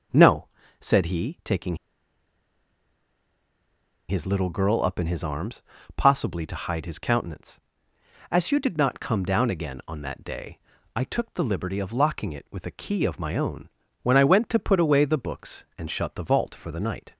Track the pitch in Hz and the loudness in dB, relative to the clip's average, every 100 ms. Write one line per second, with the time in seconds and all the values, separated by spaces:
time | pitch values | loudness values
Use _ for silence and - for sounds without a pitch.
0 | _ 143 160 78 - _ _ _ - 104 | _ 8 8 6 -6 _ _ _ 2 2
1 | 80 87 110 - - 98 92 85 _ _ | 4 -2 -4 -8 -2 -2 -2 -6 _ _
2 | _ _ _ _ _ _ _ _ _ _ | _ _ _ _ _ _ _ _ _ _
3 | _ _ _ _ _ _ _ _ _ _ | _ _ _ _ _ _ _ _ _ _
4 | - 95 95 95 92 85 98 107 90 - | -4 -2 0 0 0 0 0 2 0 0
5 | 82 87 80 73 98 - _ - - - | -2 -2 -4 -4 -6 -8 _ -20 -10 2
6 | 139 139 101 85 80 85 - 82 85 80 | 2 4 -2 -4 -6 -6 -4 -4 -4 -6
7 | - 120 - 78 - - _ _ _ _ | -2 -2 -2 -12 -14 -20 _ _ _ _
8 | _ _ - 180 - 285 254 156 139 - | _ _ -2 0 2 0 0 0 -2 -2
9 | - 107 90 95 120 85 78 65 - 80 | -2 -2 2 0 0 -2 -6 -8 -8 -8
10 | 71 65 - 62 - - _ _ _ 113 | -8 -8 -8 -10 -10 -16 _ _ _ -6
11 | 127 - - - 131 92 90 98 98 120 | -2 -4 -4 -4 -2 0 -2 -4 -4 0
12 | 151 - 90 73 - 95 90 - - 202 | 0 0 -6 -8 -8 -10 -10 -12 -6 -2
13 | 107 80 80 98 139 69 - _ _ _ | -2 -2 -4 -2 -2 -6 -14 _ _ _
14 | 123 131 139 196 233 226 - 185 160 143 | 4 4 6 4 4 -2 2 2 4 4
15 | 143 147 87 69 - - - - 80 - | 4 0 -2 -6 -8 -10 -12 -10 -8 -4
16 | 82 - 85 131 - - 85 78 107 80 | -4 -4 0 0 0 -8 -8 -4 -4 -4
17 | - | -10